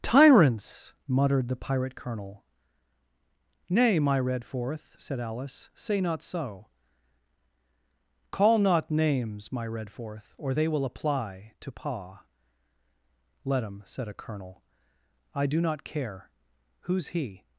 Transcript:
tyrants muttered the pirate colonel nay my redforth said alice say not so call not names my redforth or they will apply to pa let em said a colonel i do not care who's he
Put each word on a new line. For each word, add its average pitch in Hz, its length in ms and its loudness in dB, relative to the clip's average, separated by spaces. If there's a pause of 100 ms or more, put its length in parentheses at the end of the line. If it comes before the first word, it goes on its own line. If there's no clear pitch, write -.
tyrants 220 920 6 (140)
muttered 135 400 2
the 127 80 -2
pirate 131 400 -4
colonel 101 480 -10 (1300)
nay 214 300 4
my 139 200 2
redforth 127 800 -4
said 131 200 -6
alice 120 540 -8
say 202 280 -4
not 170 200 -2
so 110 460 -6 (1600)
call 220 260 4
not 185 340 2
names 131 600 0
my 120 140 -4
redforth 110 720 -10
or 139 160 -4
they 156 160 0
will 147 180 0
apply 110 760 -4
to - 100 -10
pa 98 500 -8 (1200)
let 135 200 -2
em 101 220 -10
said 117 220 -8
a 104 60 -10
colonel 95 480 -12 (720)
i 143 120 0
do 147 140 0
not 160 240 -2
care 107 460 -8 (520)
who's 180 260 -2
he 120 360 -6 (140)